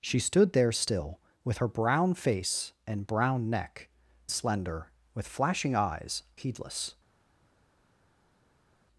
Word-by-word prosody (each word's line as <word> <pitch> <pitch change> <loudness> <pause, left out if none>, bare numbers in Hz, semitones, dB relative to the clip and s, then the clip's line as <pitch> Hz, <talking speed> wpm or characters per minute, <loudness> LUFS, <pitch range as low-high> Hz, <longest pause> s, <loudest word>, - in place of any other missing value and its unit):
She 125 - +1
stood 190 - +5
there 125 -3 +6
still, 110 - -1 0.2
with 120 -5 -2
her 120 - +2
brown 120 - +3
face 95 - 0
and 100 -2 -5
brown 115 +2 +1
neck, 115 -5 -5 0.4
slender, 90 -6 -2 0.2
with - - -7
flashing - - 0
eyes, - - -1
heedless. - - -6
115 Hz, 105 wpm, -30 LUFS, 100-125 Hz, 0.4 s, there